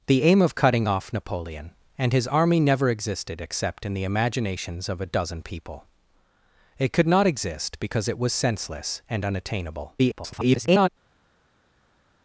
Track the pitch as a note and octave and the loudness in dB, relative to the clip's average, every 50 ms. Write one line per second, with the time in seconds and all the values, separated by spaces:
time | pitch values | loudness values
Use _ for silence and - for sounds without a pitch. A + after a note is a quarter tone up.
0 | _ - C3+ C3 B2 E3 F#3+ G3+ F#3 D3+ - - - C3 A#2+ A#2 A2+ G2+ G2 F#2+ | _ 4 4 6 6 6 6 6 6 4 2 4 4 4 4 4 2 2 0 -2
1 | - - - G#2 _ - A2 F2 E2+ E2+ D#2 D2+ D2+ E2 - _ _ _ _ - | -2 -4 -6 -6 _ -4 -6 -6 -6 -8 -10 -10 -12 -14 -18 _ _ _ _ -2
2 | C3 B2 A#2+ C3 A#2 - C#3+ D3+ E3+ E3+ E3+ E3 D3+ C#3 C#3 C3+ C#3 B2+ A#2 G#2+ | -2 2 2 2 0 2 2 2 4 4 4 4 4 4 4 4 2 0 0 0
3 | G#2+ A2 F#2+ - - - E2+ D#2 - - - - - F2+ - - - G#2 G2 F#2+ | -4 -4 -4 -6 -6 -10 -8 -10 -8 -8 -6 -4 -4 -4 -4 -6 -6 -6 -4 -2
4 | F#2+ F#2 G2+ G#2+ A#2 B2 - C3+ A2+ G2 F#2 - - - E2+ F2 F2 - F#2+ F2 | -2 -2 0 0 0 0 0 -2 -2 -2 -4 -6 -8 -10 -8 -8 -6 -6 -6 -6
5 | G2 F2 - G2+ F2 D#2+ E2+ E2 - - G#2 D#2+ _ - D2+ D2 _ _ _ _ | -6 -4 -2 -2 -2 -2 -8 -10 -10 -10 -12 -12 _ -12 -16 -16 _ _ _ _
6 | _ _ _ _ _ _ _ _ _ _ _ _ _ _ _ - C3+ B2 - - | _ _ _ _ _ _ _ _ _ _ _ _ _ _ _ -4 -2 0 2 2
7 | E3 D#3+ F3 F#3+ G3+ F#3+ C#3+ - - F#2 D#2 - - - - - - G#2 - A#2 | 2 4 4 4 4 2 0 0 -6 -6 -6 -6 -8 -10 -8 -8 -8 -4 -2 -2
8 | F#2+ A#2 G2 - B2 B2 - - - B2 A2 - - - D#2 D2+ - - - - | -2 -2 -4 -2 -2 -2 0 0 0 0 0 -2 -6 -10 -10 -8 -8 -8 -8 -8
9 | _ _ A#2+ G#2 F#2 G2+ G2 F#2 - - A#2 G2 F2 E2 D#2+ D#2 D2 - _ - | _ _ -6 -4 -2 -2 -4 -4 -4 -6 -6 -6 -6 -8 -8 -10 -12 -12 _ 2
10 | C3 B2 - - F#2+ - - - A2+ B2+ C3 B2 - - F3+ G3+ G3 F#3 _ _ | 2 2 2 -4 -12 -12 -8 0 2 2 2 4 4 4 4 4 4 2 _ _
11 | _ _ _ _ _ _ _ _ _ _ _ _ _ _ _ _ _ _ _ _ | _ _ _ _ _ _ _ _ _ _ _ _ _ _ _ _ _ _ _ _
12 | _ _ _ _ | _ _ _ _